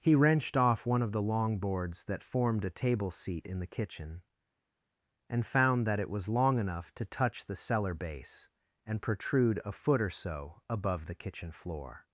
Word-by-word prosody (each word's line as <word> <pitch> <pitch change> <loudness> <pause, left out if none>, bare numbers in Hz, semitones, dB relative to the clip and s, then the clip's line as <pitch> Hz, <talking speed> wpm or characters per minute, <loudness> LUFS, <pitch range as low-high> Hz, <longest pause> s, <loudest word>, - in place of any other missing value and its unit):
He 160 -2 +7
wrenched 150 -2 +5
off 120 -3 +4
one 125 0 +3
of 110 - -2
the 105 0 0
long 110 0 +1
boards 90 -3 -3
that - - -5
formed 120 -5 +1
a 95 - -3
table 105 -2 0
seat 85 -1 -3
in 95 0 -6
the 90 - -5
kitchen, 90 -7 -7 1.1
and 120 -1 0
found 130 -2 +4
that 105 -1 +1
it 100 - -2
was 105 -1 -4
long 125 +2 +4
enough 85 -4 -5
to - - -4
touch - - -1
the - - -6
cellar 105 -5 +1
base 80 -5 -6 0.4
and 110 -1 -4
protrude 115 +1 +2
a 105 - -5
foot 140 +3 +2
or 100 -4 0
so 80 -3 -6
above 95 -8 -2
the - - -7
kitchen 85 - -9
floor. 75 -7 -10
105 Hz, 190 wpm, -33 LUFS, 90-120 Hz, 1.1 s, He